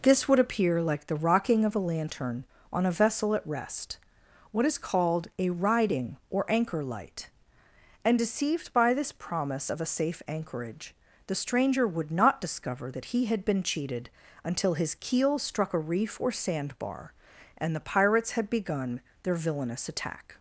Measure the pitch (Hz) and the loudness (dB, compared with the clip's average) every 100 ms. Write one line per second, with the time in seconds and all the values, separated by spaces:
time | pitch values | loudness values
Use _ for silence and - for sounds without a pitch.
0 | 262 269 - 269 254 - 180 170 165 147 | 6 4 6 4 4 2 2 2 0 -2
1 | - 151 165 185 - 220 214 208 180 160 | -2 0 4 4 4 4 4 0 -2 -2
2 | 156 - 127 120 - _ - - 185 175 | -4 -4 -4 -6 -10 _ -6 0 0 4
3 | 220 - 214 214 - 143 - - - - | 2 4 -2 -2 -2 -8 -8 -12 -12 -16
4 | _ _ _ - - 214 277 - - 185 | _ _ _ -20 -6 0 0 0 -2 2
5 | 175 170 170 - 185 175 196 233 220 139 | 2 0 -2 -2 -2 0 2 2 2 0
6 | 123 - _ 196 - 226 233 160 135 110 | -2 -8 _ -4 0 0 0 -2 -4 -8
7 | 82 - - _ _ _ _ - - - | -10 -16 -16 _ _ _ _ -20 -20 -2
8 | 220 240 233 - 285 320 - 240 233 254 | 2 2 2 -2 -2 -2 0 2 4 2
9 | 294 - - 165 143 139 - 160 160 - | -2 -8 -6 -4 -2 -4 -4 -4 -4 -2
10 | 160 170 - 156 156 123 117 156 - _ | -2 -2 -8 -8 -6 -8 -8 -12 -18 _
11 | _ _ - 190 - 247 269 262 233 165 | _ _ -8 -6 0 2 2 2 0 0
12 | 156 165 233 - 165 - - 131 131 131 | -2 4 4 4 -8 -6 -6 -6 -6 -8
13 | - 240 226 220 196 196 180 165 139 120 | -4 -2 0 0 2 0 0 -4 -4 -6
14 | 131 - - - - 180 190 156 160 - | -8 -20 -20 -10 -6 0 0 2 -2 -4
15 | - 247 269 285 - - 190 170 156 175 | -2 2 2 0 -2 -2 0 0 0 -2
16 | 214 - 247 - - 160 143 - 104 80 | -2 -2 -2 -2 -4 -2 -4 -6 -8 -8
17 | 160 _ - - - - 165 156 - 196 | -14 _ -20 -20 -20 -6 -4 -4 0 4
18 | 202 220 220 - 208 233 185 147 127 120 | 4 4 2 -4 0 -2 -2 -4 -4 -6
19 | _ _ 185 170 160 147 123 117 - - | _ _ -2 0 0 -2 -4 -6 -6 -6
20 | - - - - | -8 -10 -18 -20